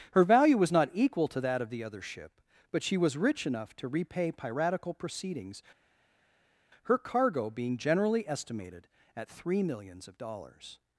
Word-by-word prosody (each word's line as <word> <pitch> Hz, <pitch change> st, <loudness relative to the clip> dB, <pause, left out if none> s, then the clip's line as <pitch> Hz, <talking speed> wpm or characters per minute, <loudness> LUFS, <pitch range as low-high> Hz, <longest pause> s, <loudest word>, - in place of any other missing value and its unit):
Her 185 Hz, -, +8 dB
value 255 Hz, +8 st, +8 dB
was 180 Hz, -4 st, +3 dB
not 160 Hz, -5 st, +5 dB
equal 190 Hz, -, +2 dB
to 130 Hz, -, -6 dB
that 130 Hz, -1 st, -1 dB
of 120 Hz, -, -6 dB
the 120 Hz, -1 st, -8 dB
other 105 Hz, -3 st, -11 dB
ship, -, -, -13 dB, 0.3 s
but -, -, -2 dB
she 195 Hz, -, 0 dB
was 165 Hz, -6 st, +1 dB
rich 270 Hz, -, +1 dB
enough 110 Hz, -4 st, -5 dB
to 130 Hz, -, -8 dB
repay 170 Hz, +3 st, -3 dB
piratical 170 Hz, +7 st, -3 dB
proceedings, 170 Hz, -, -9 dB, 1.2 s
her 245 Hz, +3 st, +3 dB
cargo 245 Hz, -, 0 dB
being 120 Hz, +2 st, -4 dB
generally 205 Hz, -, +1 dB
estimated 100 Hz, -11 st, -8 dB, 0.3 s
at -, -, -10 dB
three 185 Hz, +4 st, -2 dB
millions 100 Hz, -, -7 dB
of 95 Hz, -, -22 dB
dollars. 110 Hz, -2 st, -13 dB
160 Hz, 165 wpm, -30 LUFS, 115-190 Hz, 1.2 s, Her